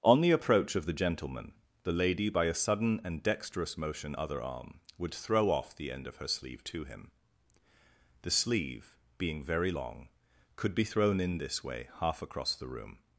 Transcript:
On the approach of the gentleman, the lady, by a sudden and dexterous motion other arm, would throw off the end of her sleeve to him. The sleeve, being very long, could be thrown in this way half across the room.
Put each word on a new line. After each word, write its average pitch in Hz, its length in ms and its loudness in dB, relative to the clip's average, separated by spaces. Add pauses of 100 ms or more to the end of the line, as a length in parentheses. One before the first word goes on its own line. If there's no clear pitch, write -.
On 123 180 8
the 175 100 6
approach 113 440 6
of 82 120 0
the 85 60 0
gentleman, 71 600 -2 (300)
the 90 80 0
lady, 92 380 2
by 87 160 4
a 82 100 2
sudden 110 480 2
and 82 180 -4
dexterous - 560 -2
motion 76 380 -6
other 71 280 -4
arm, 64 380 -10 (180)
would 85 160 -4
throw 110 360 2
off 71 260 0
the 69 160 -8
end 65 160 -10
of 62 100 -12
her 69 100 -10
sleeve 64 380 -8
to 80 200 -8
him. 52 260 -16 (1080)
The 107 100 -6
sleeve, 73 680 -2 (200)
being 78 260 -4
very 85 300 0
long, 60 380 -8 (480)
could 98 180 -2
be 113 80 2
thrown 104 380 2
in 90 180 0
this 71 240 -6
way 62 260 -8 (120)
half 82 220 -2
across - 340 -6
the - 100 -10
room. 53 320 -10 (200)